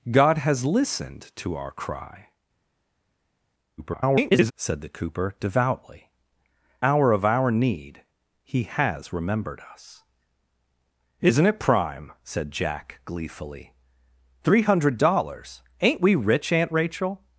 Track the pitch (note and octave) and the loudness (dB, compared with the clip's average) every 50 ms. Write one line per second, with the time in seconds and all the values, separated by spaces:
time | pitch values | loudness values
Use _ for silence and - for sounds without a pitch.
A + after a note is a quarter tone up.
0 | _ A#2 A2+ C3+ C#3 D3+ D#3+ D#3 C3 D3+ C#3+ B2 B2 C#3 F3+ B3 C#4 - - - | _ 2 4 6 6 6 4 2 0 0 0 0 0 0 0 0 0 0 -4 -8
1 | - B1+ C#2 - - - _ - - F2+ E2 C#2 C#2 C#2 - - - - D2 C2+ | -8 -10 -12 -16 -20 -20 _ -10 -8 -6 -6 -6 -8 -10 -10 -10 -8 -8 -8 -8
2 | - - - - - _ _ _ _ _ _ _ _ _ _ _ _ _ _ _ | -10 -14 -18 -20 -20 _ _ _ _ _ _ _ _ _ _ _ _ _ _ _
3 | _ _ _ _ _ _ _ _ _ _ _ _ _ _ _ - D2+ - F2 - | _ _ _ _ _ _ _ _ _ _ _ _ _ _ _ -18 -8 -8 -6 -2
4 | - C3+ C3+ C3+ F#3+ - - - A2+ A2 - - - - E2+ D2 D#2 - - - | 0 2 2 2 4 2 2 2 2 0 -2 -8 -6 -4 -4 -6 -6 -14 -8 -8
5 | E2+ E2 - - F#2 G2 - _ - G2+ F#2+ B2+ B2 C3 A#2+ - _ - - - | -8 -6 -4 -4 -6 -6 -6 _ -6 -2 0 0 0 0 -4 -6 _ -20 -20 -20
6 | _ _ _ _ _ _ _ _ _ _ _ _ _ _ _ _ B2 C3 C#3+ D3 | _ _ _ _ _ _ _ _ _ _ _ _ _ _ _ _ 0 2 2 4
7 | C#3+ B2 G#2+ G2 F#2+ G#2+ A2+ C3 C3 B2+ A2+ A2+ B2+ B2+ G2 D2+ C#2 C#2+ - - | 4 4 4 4 4 2 2 2 2 2 2 2 2 0 -2 -4 -8 -16 -20 -20
8 | _ _ _ _ _ _ _ _ _ _ - B2+ A2 - - - C#3+ A#2 E2 C#2+ | _ _ _ _ _ _ _ _ _ _ -2 -2 -2 -2 -2 -2 -2 -2 -2 -6
9 | - - - E2+ E2 F#2 G#2+ A2 F#2+ D2+ C#2 - - - - - - - - - | -10 -8 -6 -4 -2 -2 -2 -4 -4 -8 -10 -14 -18 -20 -20 -20 -20 -20 -20 -20
10 | _ _ _ _ _ _ _ _ _ _ _ _ _ _ _ _ _ _ _ _ | _ _ _ _ _ _ _ _ _ _ _ _ _ _ _ _ _ _ _ _
11 | _ _ _ _ - F3 A#2 C3+ E3 G#3 G#3+ G#3+ - - A#2+ G2+ E2+ D#2 C#2+ C#2 | _ _ _ _ 2 4 4 6 4 4 2 0 2 2 4 4 2 -2 -6 -12
12 | D2+ - - _ _ - - E2+ D#2 D2 D2+ - F2+ D#2 D2+ D2 - - - - | -14 -16 -18 _ _ -8 -6 -6 -6 -6 -6 -4 -4 -4 -4 -8 -12 -18 -20 -20
13 | _ - F2 F2 E2 D2+ - - D2+ D2 D2 C2+ C#2 - _ _ _ _ _ _ | _ -10 -8 -8 -8 -8 -10 -12 -12 -12 -12 -14 -18 -20 _ _ _ _ _ _
14 | _ _ _ _ _ _ _ _ _ - F#3 A#3 G#3+ G#3 G3+ F3 C#3+ D3 B2 G#2+ | _ _ _ _ _ _ _ _ _ 4 4 4 4 4 2 4 2 0 2 4
15 | D3 E3 F#3+ F3+ F#2 D2 C#2 B1+ - - - - _ _ _ _ - A3+ D#4+ G#3 | 2 2 2 0 -2 -4 -10 -14 -16 -20 -20 -20 _ _ _ _ 0 0 2 4
16 | F3+ G3 G3+ C#3+ G#2 G#2 A2+ D3+ - - F3 E3 E3 - D#3+ D#3+ D#3+ E3 - - | 2 4 4 4 4 2 2 2 2 0 0 0 0 0 0 -2 -2 -2 -4 -4
17 | F#3+ F#3 G3 F#3+ _ _ _ | -6 -6 -6 -8 _ _ _